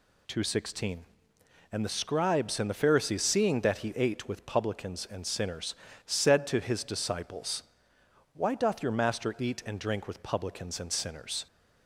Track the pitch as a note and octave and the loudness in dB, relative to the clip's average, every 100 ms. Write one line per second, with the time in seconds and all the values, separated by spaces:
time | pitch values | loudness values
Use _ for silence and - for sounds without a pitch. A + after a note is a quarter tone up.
0 | _ _ - A2+ G#2 A2 - - G#2 F2 | _ _ -6 -2 0 -2 -2 -4 -4 -4
1 | - _ _ _ _ - - G#2+ G#2 - | -12 _ _ _ _ -20 -6 -2 -2 -2
2 | - D3+ F3+ E3 A2 - G2+ G2 D3+ D3+ | 0 2 4 2 2 0 -2 4 6 6
3 | - G2 - G3 G#3+ C3 G#2+ G2 A2 A#2 | 4 0 2 4 4 4 2 2 -4 0
4 | B2+ G2+ - F#2+ - A#2+ A2 G2 G2 F2 | 0 0 -8 -10 0 0 0 -4 -8 -8
5 | - F#2+ F2 - G2 E2 - - - - | -10 -8 -6 -2 -2 -4 -10 -12 -18 -20
6 | - - D3 C#3+ C#3+ B2 A#2 A2+ - G2+ | -6 2 6 6 4 -2 0 -4 -2 -4
7 | - F2 F2 F#2 - - - _ _ _ | -2 -4 -4 -8 -6 -8 -8 _ _ _
8 | _ _ _ - F#3 C4+ A#3 - C3 A2 | _ _ _ -2 0 4 2 2 0 4
9 | A#2 - A#2+ - B2 B2 - G#2 A2 G#2 | 4 2 -4 0 -2 -2 -6 -4 -2 -2
10 | G2 F#2 - G#2 F2+ - F2+ - E2+ - | -4 -10 -2 -2 -2 -6 -8 -8 -4 -4
11 | - D#2 - - - _ _ _ | -4 -8 -8 -8 -8 _ _ _